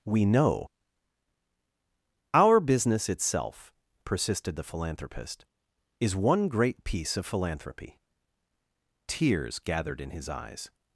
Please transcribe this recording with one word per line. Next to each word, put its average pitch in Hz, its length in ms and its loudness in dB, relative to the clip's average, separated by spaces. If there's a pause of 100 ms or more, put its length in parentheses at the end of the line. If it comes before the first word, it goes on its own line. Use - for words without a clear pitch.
"We 107 200 4
know" 107 420 4 (1700)
"Our 214 260 8
business 123 500 2
itself," - 640 -4 (320)
persisted 95 500 -2
The 80 80 -8
Philanthropist, 80 840 -8 (540)
"is 101 160 -2
one 151 320 2
great 117 360 0
piece - 340 -4
of 95 80 -6
philanthropy." 85 760 -6 (1080)
Tears 85 520 0
gathered 78 420 -4
in 69 100 -10
his 71 180 -10
eyes. 98 420 -12 (240)